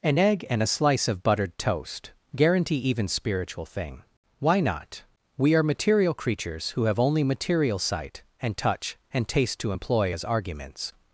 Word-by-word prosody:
"An 150 -3 +3
egg 200 +1 +4
and 115 -3 +1
a - - 0
slice 145 +2 +3
of 105 -6 -2
buttered 100 -4 +1
toast - - -4 0.2
guarantee 165 +2 +4
even 125 -5 -1
spiritual 95 -2 -3
thing. 65 -4 -9 0.4
Why - - +4
not? - - -3 0.3
We 145 +4 +4
are 160 0 +5
material 185 +4 +3
creatures 85 - -4
who 120 - -1
have 110 0 +1
only 145 +5 +3
material 135 - +1
sight 90 - -4 0.2
and - - -3
touch - - -2
and 120 -5 -1
taste 120 +1 0
to 110 -4 -2
employ 95 -1 0
as 85 0 -6
arguments. 85 -12 -5
120 Hz, 165 wpm, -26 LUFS, 100-150 Hz, 0.4 s, are